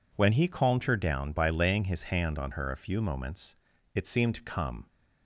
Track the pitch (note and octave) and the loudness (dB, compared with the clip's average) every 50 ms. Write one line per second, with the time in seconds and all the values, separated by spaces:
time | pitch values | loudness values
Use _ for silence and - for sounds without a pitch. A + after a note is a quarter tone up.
0 | _ _ _ - G2+ G2+ A2 B2+ E3+ F3+ - - C3+ B2+ B2 B2+ - - B2 G2+ | _ _ _ 4 4 6 6 4 2 2 2 2 2 2 2 2 2 0 0 2
1 | F#2 E2 C#2+ C2+ C#2 D2 D2+ E2 D#2+ D#2+ D#2+ E2 F2 F2+ G2 G#2+ G2+ F#2 F2+ - | 2 0 0 0 -2 -4 0 0 0 2 2 2 2 2 2 0 0 -2 -2 -4
2 | - - F#2 F2+ E2+ D#2+ D2+ D2 C#2 C#2 - D2+ C2+ C2+ C2+ - - - F#2 A2 | -4 -2 -2 0 0 0 -2 -4 -6 -6 -6 -6 -6 -6 -6 -8 -6 -4 -4 -2
3 | A2+ F#2+ C#2+ C2 B1 C2+ F2+ - - - - _ _ _ _ _ _ _ _ G2+ | -2 -2 -2 -4 -6 -8 -8 -8 -10 -12 -14 _ _ _ _ _ _ _ _ -4
4 | - - - B2 A#2+ A#2 A2 - - - - G2 D#2+ C2 A#1+ A#1 A1 _ _ _ | -2 0 2 2 2 2 0 -4 -8 -8 -6 -4 -4 -4 -6 -8 -14 _ _ _
5 | _ _ _ _ _ | _ _ _ _ _